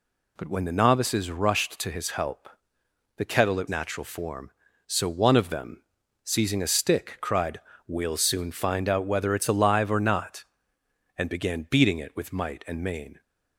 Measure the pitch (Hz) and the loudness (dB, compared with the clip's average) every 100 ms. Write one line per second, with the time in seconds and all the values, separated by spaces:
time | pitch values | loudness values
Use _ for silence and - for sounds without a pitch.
0 | _ _ _ - 76 95 87 87 117 127 | _ _ _ -14 -6 -2 -2 4 6 6
1 | 123 107 87 85 104 104 - - 95 90 | 2 -2 -2 0 2 2 -2 -6 -8 -6
2 | 78 - 76 - - _ _ _ _ _ | -6 -4 -4 -6 -16 _ _ _ _ _
3 | _ - 104 - 104 95 - 85 78 - | _ -8 0 4 4 2 -2 -4 -4 -8
4 | 73 - 82 67 69 _ _ _ _ - | -10 -8 -8 -8 -14 _ _ _ _ -2
5 | 92 85 113 131 90 78 60 - _ _ | -2 4 6 6 4 -8 -8 -16 _ _
6 | _ _ - - 104 101 87 - - 165 | _ _ -4 -2 0 0 0 0 2 0
7 | - - - 98 82 80 _ - - 85 | 0 -12 -2 0 -2 -8 _ -20 -8 -4
8 | 85 80 - 92 87 - 95 92 95 95 | -2 0 0 0 -4 -2 0 0 0 0
9 | 95 101 98 101 - 101 104 104 104 104 | 0 0 0 0 0 4 4 4 2 0
10 | 107 98 - - - _ _ _ _ _ | 2 0 -4 -16 -20 _ _ _ _ _
11 | _ - 87 87 92 85 80 139 120 82 | _ -8 -6 -4 -4 -4 0 4 4 2
12 | 71 - - 95 82 69 - 82 92 82 | -6 -10 -6 -4 -4 -6 -8 -4 -4 -6
13 | 71 71 _ _ _ | -10 -20 _ _ _